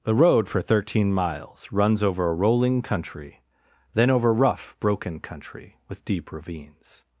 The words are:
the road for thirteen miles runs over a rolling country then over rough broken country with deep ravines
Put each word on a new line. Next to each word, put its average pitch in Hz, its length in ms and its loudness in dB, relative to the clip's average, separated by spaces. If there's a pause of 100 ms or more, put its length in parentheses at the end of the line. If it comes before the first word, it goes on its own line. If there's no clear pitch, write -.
the 110 120 0
road 131 340 4
for - 140 -2
thirteen 104 500 2
miles 85 580 -4
runs 104 300 2
over 92 260 0
a 82 60 0
rolling 120 480 0
country - 640 -8 (500)
then 117 160 4
over 120 240 2
rough 117 460 0
broken 98 400 -2
country - 580 -16 (100)
with - 180 -12
deep 90 260 -4
ravines 78 720 -14 (160)